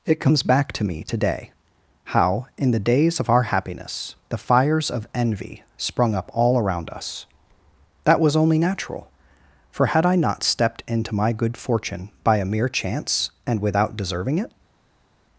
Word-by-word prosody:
It 160 0 +2
comes 150 -1 +4
back 135 +2 +2
to - - -3
me 90 -6 -4
today - - -2 0.5
how, 100 +8 +1
in 130 -3 +2
the 115 - +1
days 140 +11 +3
of - - -3
our 120 +2 +6
happiness, 110 - -4
the - - -3
fires 145 +5 +3
of 115 -3 -6
envy 115 -4 -3
sprung 120 -4 0
up 95 - -5
all 120 +2 +3
around 95 -7 -1
us. - - -8 0.8
That - - +6
was 155 -1 +4
only 160 0 +4
natural, 175 +4 -2 0.6
for - - +1
had 160 +2 +3
I 180 - +4
not 175 -4 +1
stepped 115 -1 +1
into 115 -2 -3
my 105 +3 +2
good 115 +1 -3
fortune 105 -5 -4
by 110 -1 +4
a 95 - -2
mere 110 +5 0
chance, 125 - -1 0.2
and 115 -4 0
without 105 +1 0
deserving 95 - -2
it? 220 - -5
120 Hz, 170 wpm, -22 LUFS, 105-145 Hz, 0.8 s, our